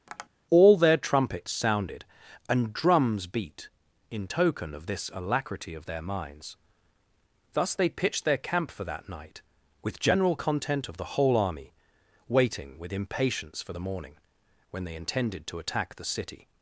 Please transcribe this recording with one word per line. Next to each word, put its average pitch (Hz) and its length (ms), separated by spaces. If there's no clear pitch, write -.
All 185 280
their 160 180
trumpets 131 560
sounded, 104 540
and 120 240
drums 120 540
beat, 87 420
in 104 200
token 143 480
of 78 120
this 98 260
alacrity 95 640
of 80 120
their 82 140
minds. 78 540
Thus 170 220
they 180 140
pitched - 340
their 143 140
camp 160 340
for 101 140
that 80 240
night, 78 320
with 107 160
general 180 380
content 147 500
of - 120
the - 200
whole 135 160
army, 85 380
waiting 110 500
with 85 140
impatience 98 680
for - 100
the 87 80
morning, 87 360
when 92 120
they 82 140
intended 95 500
to 85 120
attack - 360
the - 100
city. - 440